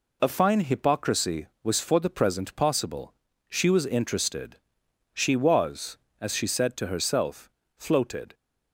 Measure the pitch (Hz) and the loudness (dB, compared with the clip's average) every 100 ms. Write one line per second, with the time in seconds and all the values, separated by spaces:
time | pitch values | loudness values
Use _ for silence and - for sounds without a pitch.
0 | _ _ 131 - 190 214 147 127 143 147 | _ _ -2 2 2 2 0 0 2 2
1 | - 104 92 82 - _ 110 107 - 165 | 0 0 -2 -4 -8 _ -2 -2 2 2
2 | 175 - 107 90 95 - 151 143 85 71 | 2 0 0 0 -8 0 0 0 -6 -8
3 | 64 _ _ _ _ - 175 185 139 120 | -12 _ _ _ _ 0 2 2 2 -2
4 | 113 95 - 73 64 - _ _ _ _ | 0 -2 -2 -6 -12 -16 _ _ _ _
5 | _ - - 131 147 147 80 71 - - | _ -4 0 4 4 4 2 -6 -14 -16
6 | _ _ 107 - 107 - 123 - 95 90 | _ _ -6 -4 -2 0 -2 -2 -4 -4
7 | - 135 76 - - _ _ _ - 151 | 0 0 -2 -6 -20 _ _ _ 0 0
8 | 123 73 - - _ _ _ | 0 -8 -12 -20 _ _ _